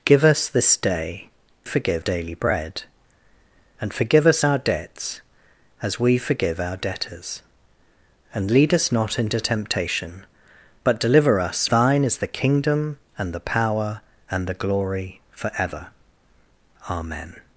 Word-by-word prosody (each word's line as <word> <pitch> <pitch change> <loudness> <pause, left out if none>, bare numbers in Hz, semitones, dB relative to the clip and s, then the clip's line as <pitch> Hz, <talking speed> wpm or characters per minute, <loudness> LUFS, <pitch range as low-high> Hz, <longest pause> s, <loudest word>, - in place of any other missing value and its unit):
Give 140 +1 +6
us 155 0 +5
this 125 -3 +6
day 90 0 -4 0.3
forgive 80 0 -2
daily 85 -2 -4
bread. - - -2 1.0
And - - -5
forgive 155 +7 +4
us 160 -2 +6
our 145 -1 +3
debts, - - -4 0.6
as 115 - -4
we 125 0 +4
forgive 125 - -2
our 90 +1 -4
debtors. - - -6 0.9
And 100 +2 -3
lead 145 +7 +5
us 170 -3 +3
not 110 -1 0
into 115 0 0
temptation, 105 -5 -2 0.6
but - - +2
deliver 140 -2 +5
us 90 0 +1
thine 130 +5 +4
is 125 - +1
the - - -3
kingdom, 150 +2 0 0.2
and 90 -5 -5
the 85 - -7
power, 110 +1 -2 0.3
and 95 -1 -3
the 95 - -4
glory, 95 -1 -4
for - - -6
ever. - - -4 1.0
Amen. 80 0 -8
110 Hz, 135 wpm, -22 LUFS, 90-140 Hz, 1.0 s, Give